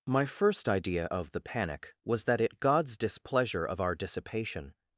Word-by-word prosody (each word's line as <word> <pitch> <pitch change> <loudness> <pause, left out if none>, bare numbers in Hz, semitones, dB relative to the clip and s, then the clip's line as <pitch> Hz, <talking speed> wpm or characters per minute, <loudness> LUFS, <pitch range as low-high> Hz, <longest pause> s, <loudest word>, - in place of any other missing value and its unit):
My 135 +2 +4
first 205 +3 +2
idea 90 -4 0
of 90 -4 -4
the - - -4
panic - - -5
was 115 -1 +1
that 120 -1 +3
it 115 - 0
God's 140 -4 +3
displeasure 115 +2 0
of 95 - -4
our 90 -2 +1
dissipation. 105 -8 -5
110 Hz, 170 wpm, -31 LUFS, 95-135 Hz, -, My